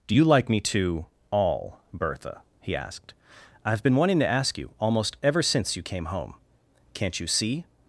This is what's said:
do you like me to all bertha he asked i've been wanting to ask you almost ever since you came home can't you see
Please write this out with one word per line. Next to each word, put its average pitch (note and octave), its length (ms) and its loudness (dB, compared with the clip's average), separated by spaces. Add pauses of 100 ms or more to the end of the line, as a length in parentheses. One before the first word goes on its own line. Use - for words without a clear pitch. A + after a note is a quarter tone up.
do G#2+ 80 2
you C#3 100 6
like C#3+ 260 4
me G#2+ 120 2
to F2 440 -2 (260)
all E2 480 0 (140)
bertha - 480 -6 (200)
he F#2 140 -4
asked - 380 -10 (520)
i've G#2+ 180 0
been C3 120 4
wanting F3 260 4
to A#2+ 60 2
ask C3 300 -2
you C2 220 -10
almost A2 440 0
ever D3+ 200 2
since - 340 0
you F2 60 -10
came F2 240 -8
home D#2+ 280 -8 (580)
can't F#2+ 260 -4
you E2+ 80 -6
see B2+ 380 -4 (240)